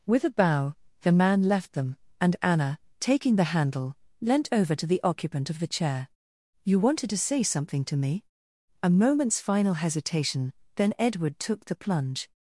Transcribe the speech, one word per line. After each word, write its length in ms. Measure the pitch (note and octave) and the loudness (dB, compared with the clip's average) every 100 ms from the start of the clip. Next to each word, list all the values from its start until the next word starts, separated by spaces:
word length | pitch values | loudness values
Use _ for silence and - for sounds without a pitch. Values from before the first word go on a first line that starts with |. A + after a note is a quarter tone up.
| - | 0
With 160 | B3 | 0
a 80 | E4 | 0
bow 440 | A3+ F3+ D3 C#3 - - _ | 2 2 2 -2 -8 -20 _
the 100 | F3+ | 2
man 320 | F3 F#3 G3 | 4 4 4
left 300 | F#3+ G3+ - | 2 0 -2
them, 240 | - C3 C3+ - - | -6 -6 -8 -18 -2
and 160 | F3+ F3 | 0 2
Anna, 380 | F3+ E3 C#3 D#3 - _ | 0 0 0 -6 -12 _
taking 360 | - C#4 C4+ | 0 0 2
the 180 | G#3 D#3 | 2 2
handle, 400 | E3 C#3+ C3+ C3 - - _ | 0 0 -2 -6 -10 -20 _
leant 300 | A3+ C#4+ C#4+ | 0 0 0
over 240 | A#3 E3 | 0 0
to 120 | D3+ D#3+ | -2 0
the 120 | F3+ | 0
occupant 460 | F#3 E3 D#3 C#3+ C#3 | 0 -2 -4 -4 -6
of 100 | D#3 | -6
the 80 | E3 | -6
chair. 420 | - D#3 C3 C3 _ _ _ _ _ | -4 -4 -4 -8 _ _ _ _ _
"You 160 | - F#3+ | 0 2
wanted 300 | A3+ D#4 A3 | 2 0 -4
to 60 | G3+ | -4
say 260 | - C#4+ | -2 -2
something 420 | A3 D3 C#3+ C#3+ | 0 -2 -2 -4
to 100 | C3+ | -2
me?" 280 | C#3+ C3+ F3+ _ _ _ _ _ _ | -2 -2 -4 _ _ _ _ _ _
A 60 | F3+ | 2
moment's 500 | F3+ A#3+ D4 B3+ - | 4 4 2 0 -2
final 380 | - G3+ G3+ | 0 0 2
hesitation, 760 | E3 E3 D#3 - D#3+ C#3+ C3+ B2+ - - | 0 -2 -4 -2 -2 -2 -4 -6 -8 -12
then 180 | - G3+ - | -2 0 2
Edward 400 | A#3+ F#3+ D#3 - | -2 0 -4 -4
took 280 | - G#3 | -6 -6
the 100 | - | -6
plunge. 540 | - - E3 C3 C3 - _ _ | -8 -2 -2 -2 -8 -12 _ _